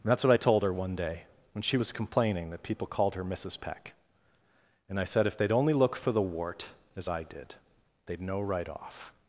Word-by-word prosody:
And 110 - +1
that's 125 - +4
what 130 -2 +9
I - - +10
told 105 -2 +5
her 95 -2 +1
one 95 0 -4
day 85 -2 -5 0.3
when 105 - -7
she 130 +5 +3
was 120 -3 +2
complaining 105 -7 0
that 85 - -11
people - - -5
called 100 -1 +1
her 95 0 -5
Missus 90 -1 -4
Peck, - - -11 1.0
and 95 0 -4
I 95 - 0
said 110 +4 +3
if 105 - -1
they'd 105 0 +2
only 135 +7 +5
look 130 -3 +4
for 130 - 0
the 110 -3 +3
wart 85 -2 -4 0.3
as - - -6
I 85 -2 -3
did, 80 - -15 0.5
they'd 85 0 -7
know 95 +2 -3
right 95 -4 -3
off. - - -13
100 Hz, 225 wpm, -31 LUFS, 90-110 Hz, 1.0 s, I